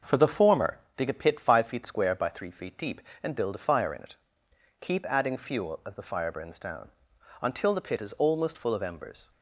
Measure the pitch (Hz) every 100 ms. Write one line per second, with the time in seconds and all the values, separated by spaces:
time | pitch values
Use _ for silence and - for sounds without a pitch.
0 | - 135 143 - 208 170 87 - _ -
1 | 135 - 156 151 - 117 113 120 - -
2 | 95 92 87 - 90 - 92 - 151 -
3 | - - 170 123 98 98 - 135 87 71
4 | - - _ _ _ _ _ _ - 180
5 | 185 135 131 127 - 131 85 80 - 101
6 | - 92 82 78 82 - 92 76 50 _
7 | _ _ - - 120 - 202 196 - -
8 | 104 - 151 160 160 - 117 104 92 82
9 | - - - _